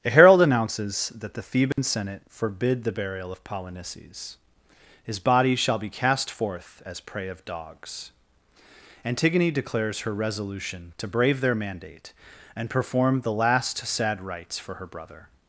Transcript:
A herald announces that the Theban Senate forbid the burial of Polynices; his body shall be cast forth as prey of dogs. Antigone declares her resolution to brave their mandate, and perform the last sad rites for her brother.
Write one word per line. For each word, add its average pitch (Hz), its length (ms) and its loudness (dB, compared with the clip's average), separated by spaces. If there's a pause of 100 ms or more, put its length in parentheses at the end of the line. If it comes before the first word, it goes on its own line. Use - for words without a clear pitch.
A - 60 -2
herald 180 320 10
announces 113 720 0
that 107 200 -12
the 101 80 -8
Theban 135 400 0
Senate 98 440 -4
forbid 113 580 -2
the 113 60 0
burial 95 400 -6
of 92 140 -12
Polynices; 90 920 -12 (680)
his 107 160 -8
body 127 380 4
shall 120 200 0
be 104 120 -6
cast 131 420 0
forth - 560 -6
as 90 160 -10
prey 95 280 -10
of 90 180 -12
dogs. 80 640 -12 (960)
Antigone 165 460 2
declares 113 500 -2
her 110 120 -4
resolution 98 840 -6
to 110 100 -8
brave 123 320 2
their 127 160 2
mandate, 95 580 -8 (440)
and 113 120 -6
perform 131 520 2
the 117 100 -2
last 117 560 0
sad 107 340 -2
rites 87 380 -10
for - 160 -10
her 92 120 -12
brother. 82 420 -16 (200)